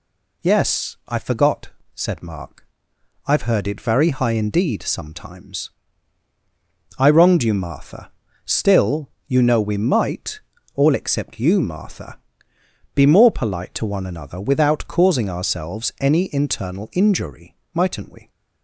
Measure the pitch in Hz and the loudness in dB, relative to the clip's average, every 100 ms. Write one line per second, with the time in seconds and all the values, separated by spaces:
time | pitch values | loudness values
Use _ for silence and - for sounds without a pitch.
0 | _ _ _ _ 170 208 - - - - | _ _ _ _ 0 2 0 -4 -8 -14
1 | - 117 - 120 143 - - - _ - | -6 -6 -4 2 2 0 -12 -20 _ -10
2 | - 90 85 78 67 _ _ _ _ _ | -8 -6 -8 -10 -12 _ _ _ _ _
3 | _ _ - 147 117 110 98 101 - 117 | _ _ -2 0 2 -2 -2 -4 0 2
4 | 165 139 123 113 107 - 185 104 - - | 0 0 -2 0 0 0 -2 -4 -6 -8
5 | 78 76 - 90 90 90 - _ _ _ | -8 -12 -16 -16 -14 -12 -12 _ _ _
6 | _ _ _ _ _ _ _ _ _ - | _ _ _ _ _ _ _ _ _ 0
7 | 135 156 180 175 117 101 87 80 - - | 4 6 6 4 2 0 -2 -8 -12 -16
8 | - _ _ _ - - 196 180 104 151 | -16 _ _ _ -6 -2 4 4 4 -2
9 | 143 _ _ 127 123 117 104 104 113 214 | -8 _ _ 2 4 2 0 -2 0 0
10 | 127 - - - _ _ _ - 147 135 | 0 -6 -10 -14 _ _ _ 2 2 2
11 | - - - - 127 202 101 76 78 - | -2 -6 -6 -2 0 2 0 -6 -12 -14
12 | - - _ _ _ _ _ _ _ - | -16 -16 _ _ _ _ _ _ _ 2
13 | 139 175 233 - 113 90 - - 107 101 | 6 8 6 4 -2 -4 -6 -6 -4 -4
14 | 92 87 73 90 107 139 147 156 - - | -6 -8 -8 -6 -2 0 2 0 -4 2
15 | 185 143 101 87 - 87 80 101 - _ | 2 2 -2 -4 -4 -6 -6 -6 -8 _
16 | 139 160 190 139 143 - 95 92 107 180 | 0 2 0 -2 -2 -4 -6 -6 -6 0
17 | 208 170 82 64 85 _ _ - 180 - | 2 2 -2 -10 -20 _ _ -2 -2 -4
18 | - - - _ _ _ | -12 -16 -20 _ _ _